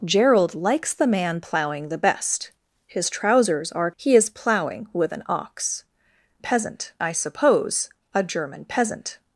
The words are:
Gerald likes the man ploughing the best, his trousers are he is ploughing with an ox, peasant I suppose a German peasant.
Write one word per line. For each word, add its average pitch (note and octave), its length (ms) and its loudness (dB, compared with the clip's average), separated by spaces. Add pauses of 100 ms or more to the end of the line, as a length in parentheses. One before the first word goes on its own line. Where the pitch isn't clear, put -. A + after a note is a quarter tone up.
Gerald G3+ 520 4
likes G#3+ 380 -2
the D4+ 140 0
man F3+ 340 0
ploughing D3+ 480 -4
the D#3+ 80 -4
best, - 540 0 (360)
his - 220 -4
trousers G#3 640 2
are E3+ 260 -2
he C4+ 180 2
is A3 140 6
ploughing G3 640 -4
with E3 180 0
an - 160 -10
ox, - 580 -6 (540)
peasant - 600 -4
I E3 140 -4
suppose - 760 0 (260)
a G3 80 2
German D#3 420 -6
peasant. - 540 -4 (160)